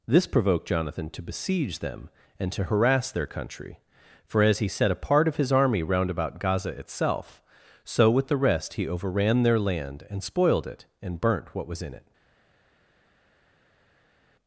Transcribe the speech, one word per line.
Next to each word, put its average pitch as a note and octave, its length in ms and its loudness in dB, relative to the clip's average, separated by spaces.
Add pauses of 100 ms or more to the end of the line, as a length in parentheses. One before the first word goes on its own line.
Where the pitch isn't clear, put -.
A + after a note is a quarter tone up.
This D#3 180 6
provoked F#2 420 2
Jonathan D#2+ 440 -2
to - 100 -12
besiege A#2+ 580 -4
them, A#1+ 300 -8 (300)
and F#2 120 -2
to F#2+ 140 -2
harass A#2+ 460 2
their D2+ 160 -4
country; - 520 -10 (460)
for A2 160 0
as G#2+ 160 4
he G#2 100 0
set G#2 220 0
a F#2 60 2
part D3+ 320 2
of D3+ 80 0
his C3 160 0
army C3 320 2
round F#2 260 0
about E2 300 -4
Gaza F#2+ 300 0
itself, C#2 720 -6 (400)
so - 260 4
with B2+ 180 2
the C#3 100 0
rest A#2 360 0
he F#2 140 -2
overran G2 560 0
their A#2 160 4
land, D2+ 500 -4
and G2 140 -6
spoiled D3 420 2
it, B1+ 200 -12 (180)
and F2+ 180 -6
burnt A2 320 -2
what F#2 140 -6
was E2+ 160 -8
in C#2+ 100 -10
it. A1 140 -20 (2500)